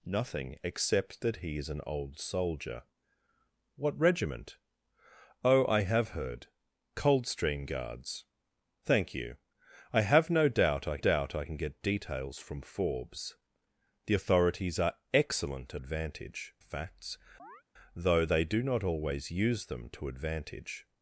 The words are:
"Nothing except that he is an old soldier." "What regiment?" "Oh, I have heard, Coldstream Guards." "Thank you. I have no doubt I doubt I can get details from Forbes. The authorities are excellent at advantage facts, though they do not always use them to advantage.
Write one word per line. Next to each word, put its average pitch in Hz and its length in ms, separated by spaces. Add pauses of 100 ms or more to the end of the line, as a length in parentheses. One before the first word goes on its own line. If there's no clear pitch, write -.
"Nothing 82 580
except - 580
that 117 160
he 78 200
is 71 120
an 73 160
old 71 340
soldier." 78 640 (920)
"What 139 240
regiment?" 110 580 (840)
"Oh, 131 240
I 107 160
have 113 260
heard, 64 380 (480)
Coldstream 82 720
Guards." 62 580 (580)
"Thank 110 300
you. 58 240 (560)
I 113 80
have 147 300
no 160 180
doubt 76 380
I 73 100
doubt 73 380
I 76 100
can 78 140
get 76 240
details 69 560
from 71 240
Forbes. - 760 (680)
The 110 80
authorities 90 680
are 85 160 (160)
excellent 71 600
at 73 80
advantage 76 840
facts, - 580 (760)
though 85 280
they 82 200
do 107 180
not 123 220
always 78 480
use 104 340
them 62 240
to - 180
advantage. 76 800 (160)